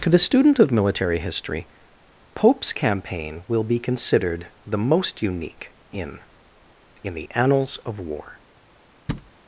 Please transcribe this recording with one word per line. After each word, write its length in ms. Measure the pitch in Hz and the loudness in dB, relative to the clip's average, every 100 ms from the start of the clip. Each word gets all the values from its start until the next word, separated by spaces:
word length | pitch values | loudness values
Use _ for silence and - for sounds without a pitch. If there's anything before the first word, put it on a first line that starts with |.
To 80 | 170 | 4
the 80 | 175 | 4
student 400 | - 254 294 277 | 6 6 6 6
of 140 | 208 | 6
military 480 | 113 101 - 90 85 | 6 2 0 0 0
history 480 | 82 - - 80 - - - _ _ _ - | -2 -6 -6 -8 -8 -20 -20 _ _ _ -18
Pope's 400 | - 220 277 - | 2 4 4 -2
campaign 720 | - 131 98 - 87 78 80 92 | 0 0 0 -4 -8 -8 -12 -4
will 160 | 113 | -2
be 140 | 107 120 | 0 -2
considered 680 | 120 123 - 117 92 85 85 - | 0 -2 2 2 0 -4 -10 -18
the 140 | - 104 | -6 -2
most 420 | 117 170 180 - | 2 0 0 -4
unique 520 | 104 90 80 - - _ _ | -4 -4 -8 -12 -20 _ _
in 240 | 101 80 71 - _ _ _ _ _ _ - | -10 -8 -12 -20 _ _ _ _ _ _ -14
in 120 | 98 | -12
the 120 | 82 76 | -10 -6
annals 440 | 117 127 139 135 - | 0 2 2 0 -6
of 140 | 131 104 | -8 -10
war. 360 | 85 76 - - _ _ _ _ _ _ - - - - | -8 -10 -12 -20 _ _ _ _ _ _ -8 -8 -12 -20